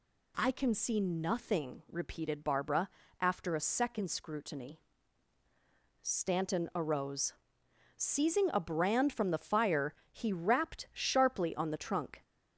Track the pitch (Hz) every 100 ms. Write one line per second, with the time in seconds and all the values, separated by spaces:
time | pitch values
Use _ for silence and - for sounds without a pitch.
0 | _ _ _ - 233 - 262 214 - 214
1 | 190 165 160 233 - 180 131 - - 170
2 | - - 156 147 151 139 151 151 196 -
3 | - _ 180 - 180 160 - - 240 -
4 | 185 - - 151 - 143 127 160 _ _
5 | _ _ _ _ _ _ _ _ _ _
6 | - - - 185 190 180 165 175 156 147
7 | 139 139 - - _ _ _ _ _ -
8 | - - 311 381 381 196 170 156 185 233
9 | 285 - 196 160 - 208 226 151 143 -
10 | _ - 226 180 175 254 330 - - -
11 | - 262 262 226 170 - 160 151 - 185
12 | 131 - _ _ _